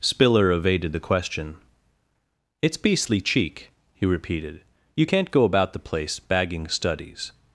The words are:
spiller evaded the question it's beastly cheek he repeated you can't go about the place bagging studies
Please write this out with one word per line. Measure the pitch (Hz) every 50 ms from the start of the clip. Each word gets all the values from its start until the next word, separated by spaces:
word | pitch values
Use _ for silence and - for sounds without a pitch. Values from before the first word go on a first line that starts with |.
| -
spiller | - - - 135 123 117 107 101 92
evaded | 87 85 82 95 92 90 85 82
the | 76 82
question | - - 95 92 - - - 87 78 78 78 - _ _ _ _ _ _ _ _ _ _ _ _ _ _ _ _ _ _ _ _
it's | - 165 -
beastly | - - 107 190 - - - - 98
cheek | 92 - - 135 92 76 - - - - _ _ _ _ _
he | _ 101
repeated | 92 90 82 - - 87 80 76 76 78 76 _ _ _ _ _ _ _
you | - 156
can't | - 196 190 185 -
go | - 143 120
about | 98 87 98 92 -
the | - -
place | _ - - 80 76 76 - -
bagging | _ _ 95 92 92 85 87 82 80
studies | 78 - - - 90 80 73 76 76 - - - - _ _ _ _